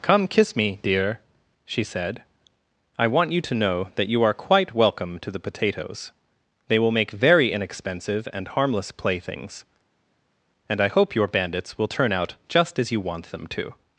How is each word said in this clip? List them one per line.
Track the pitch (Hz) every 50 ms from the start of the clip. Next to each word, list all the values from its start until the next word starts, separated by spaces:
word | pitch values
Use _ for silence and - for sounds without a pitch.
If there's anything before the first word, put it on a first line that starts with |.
"Come, | - - 190 208 196
kiss | 180 - - 214 - -
me, | 123 107 104 95 -
dear," | - 101 95 95 95 101 117 - _ _ _ _ _ _ _ _ _
she | - - 123 107
said. | - - 92 87 90 113 - - _ _ _ _ _ _ _ _ _ _ _ _ _ _
"I | - 117
want | 113 117 160 175 156
you | 165 175
to | 160 - 131
know | 110 107 98 90 90 92 92 _
that | - 101 101
you | 117 117 113
are | 107 104
quite | - - - 190 196 190 - 110
welcome | 110 113 104 - - 92 87 87 87
to | - 107
the | 95 90
potatoes. | - - - - 113 104 92 - - - 104 - - - _ _ _ _ _ _ _ _ _ _ _ _
They | 113 110
will | 113 113
make | 113 113 107 -
very | - 101 123 147 175 170 131 107
inexpensive | 85 104 98 90 - - - 98 92 85 - - 101 107 110 - -
and | 98 95
harmless | - - 139 139 139 120 101 92 -
playthings, | - - - 104 92 87 - - - 69 - - - - - _ _ _ _ _ _ _ _ _ _ _ _ _ _ _ _ _ _ _ _ _
and | 107 101
I | 101
hope | 98 - 196 202 - -
your | 113 104
bandits | 98 - 98 92 87 82 90 - - - -
will | 110
turn | 107 - - 139 113
out | 98 92 87 - - _ _
just | - - 170 170 - -
as | - 123 -
you | 117 107
want | 92 90 85 85 87 -
them | - 82 82
to." | 78 - - - - - _ _ _ _